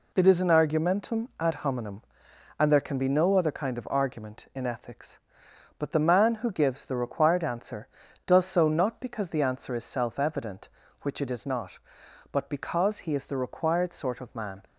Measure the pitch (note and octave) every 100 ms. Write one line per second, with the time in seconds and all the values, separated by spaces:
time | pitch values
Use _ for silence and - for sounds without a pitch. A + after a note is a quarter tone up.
0 | _ - F3+ F3 F3+ D#3+ D#3+ D#3 E3+ G3
1 | - A3 A#3 - E3 D#3+ D3 B2+ A2 G2+
2 | _ _ - - - - D3+ D3 - C3+
3 | C3+ C#3+ F3+ G3 D#3+ - C3+ A#2+ A2 C#3
4 | C3+ A#2+ G#2+ G#2 - C3 B2+ A#2 - A#2
5 | - - _ _ - - - _ D3 D#3
6 | D#3 F3+ A3 A3+ A#3+ F3+ C#3 B2+ - B2
7 | A#2+ - D#3 F3 D#3 A#2+ - G#2+ - _
8 | - - - F3+ F3+ F#3 D#3 D#3 G3+ -
9 | B3+ - F3+ D#3 C3+ B2+ - A#2+ - C#3
10 | A#2+ - D3 D3 A2+ F#2+ - _ _ _
11 | C#3+ - B2+ B2 C#3 B2+ F#2+ - _ -
12 | - - _ - - C#3+ - E3+ G3 G#3+
13 | - C#3+ - C3+ B2+ - D#3+ E3+ F3+ -
14 | C3+ B2 A#2+ - G#2 G2 _